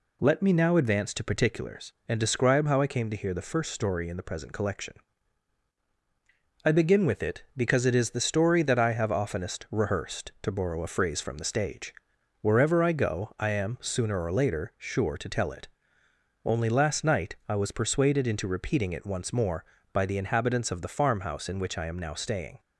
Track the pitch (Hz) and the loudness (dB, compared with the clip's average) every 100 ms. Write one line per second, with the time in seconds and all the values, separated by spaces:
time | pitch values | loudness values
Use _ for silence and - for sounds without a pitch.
0 | _ _ 147 156 196 170 165 175 120 101 | _ _ 2 4 4 4 4 4 4 0
1 | 104 - - 123 123 - 60 - - _ | 0 -6 -4 0 0 0 -10 -12 -18 _
2 | - 113 110 - 127 139 151 139 143 127 | -4 -2 0 2 4 4 4 2 2 -2
3 | 113 107 98 87 - 160 - - 104 87 | -4 -4 -4 -4 -4 -6 -6 -4 -2 -2
4 | 85 87 - 82 - - 101 95 - - | -4 -8 -8 -8 -8 -4 -4 -4 -12 -16
5 | _ _ _ _ _ _ _ _ _ _ | _ _ _ _ _ _ _ _ _ _
6 | _ _ _ _ _ _ 156 156 160 202 | _ _ _ _ _ _ 2 4 6 4
7 | 170 104 80 - - 131 120 131 127 123 | 4 0 -2 -6 -14 -2 2 4 4 2
8 | 113 117 - 156 165 170 143 120 117 113 | 2 -2 0 2 4 4 4 2 2 2
9 | 110 90 101 101 90 - - 107 101 92 | 0 0 0 -4 -4 -8 -4 0 2 0
10 | - - - _ - 98 90 82 82 - | -2 -12 -14 _ -4 -2 -2 -2 -4 0
11 | 90 73 - 71 76 - 80 - - - | 0 0 -8 -8 -4 -2 -4 -6 -14 -16
12 | _ _ _ _ 107 110 151 170 170 160 | _ _ _ _ 4 4 4 4 2 2
13 | 95 80 104 - 107 104 98 123 - - | 0 -2 -8 -4 -2 0 -2 -6 -4 -2
14 | 110 98 85 95 139 80 - _ - - | 0 0 0 0 0 0 -6 _ -4 0
15 | 90 78 - - 85 65 - _ _ _ | 0 -2 -4 -2 -2 -4 -16 _ _ _
16 | _ _ _ _ 110 113 113 120 151 - | _ _ _ _ -2 2 2 4 2 2
17 | 156 127 - - - 104 101 - 110 - | 0 0 -2 -10 -4 -2 -2 -2 -2 2
18 | 139 139 127 104 98 92 - 147 95 82 | 4 4 0 -2 -2 -4 0 0 0 -4
19 | 101 92 - 120 101 80 - _ _ 98 | -4 -6 -2 0 0 -2 -8 _ _ -2
20 | 98 98 95 117 120 123 117 87 87 - | 0 -2 0 0 2 0 -2 -6 -6 0
21 | 143 107 90 73 - 95 92 - 82 87 | 0 0 -4 -6 -6 -4 -4 -4 -6 -6
22 | 82 76 - 101 73 - _ | -6 -8 -6 -6 -6 -16 _